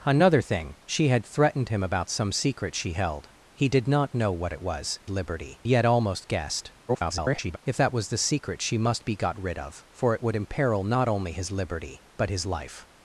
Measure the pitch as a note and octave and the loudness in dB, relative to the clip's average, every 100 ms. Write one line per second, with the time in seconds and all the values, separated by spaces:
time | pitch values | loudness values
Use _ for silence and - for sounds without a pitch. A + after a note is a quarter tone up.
0 | D3 C#3 F#3 D3+ - F#2+ D2 - - - | 4 6 8 6 4 -2 -4 -14 -6 2
1 | D3+ B2 - - D3 C#3+ A#2 G#2+ F#2+ F#2+ | 4 4 0 2 2 2 0 0 0 -2
2 | F2 - G#2 - - - F#2+ - F#2 E2 | -2 -2 0 0 -2 -2 -4 -4 -4 -2
3 | F2+ D2 - - - - C#3 C3+ A#2+ C#3+ | -2 -4 -12 -20 -20 -2 2 2 2 0
4 | C#3+ B2 G#2+ F2 F2 - F2+ D2+ - - | 0 0 0 0 -4 -4 -4 -4 -6 -8
5 | - G2 F2+ E2 D2 - A#2 B2 A#2 A#2+ | -6 -6 -4 -6 -8 -8 2 4 6 4
6 | G#2+ F2+ - G2 C#2+ - - - - B2 | 2 -2 -4 -4 -2 -6 -8 -18 -4 -2
7 | E2+ E2+ D#2 - F2+ E2+ - B2+ C3+ B2 | 0 0 -2 -2 -4 -6 -4 0 0 0
8 | G2+ A#2 - D3 - E2+ - A#2 A2+ A#2 | -2 -2 0 -2 -2 -6 -2 0 0 0
9 | - G#2 F#2 F2+ F#2 D#2+ C#2 - - - | -4 -2 -2 -2 -6 -6 -8 -14 -20 -2
10 | B2 A2+ A2+ A2 G2+ - C3+ G#2 G2 B2+ | 0 2 0 -2 -4 0 2 2 2 2
11 | A#2+ G#2 F#2 E2 F#2 G2 F2 E2 D2+ - | 2 0 -2 -6 -4 -4 -4 -6 -8 -14
12 | - - G#2 G2 G2 E2 C#2 - - - | -20 -4 -2 -2 -4 -4 -6 -14 -20 -20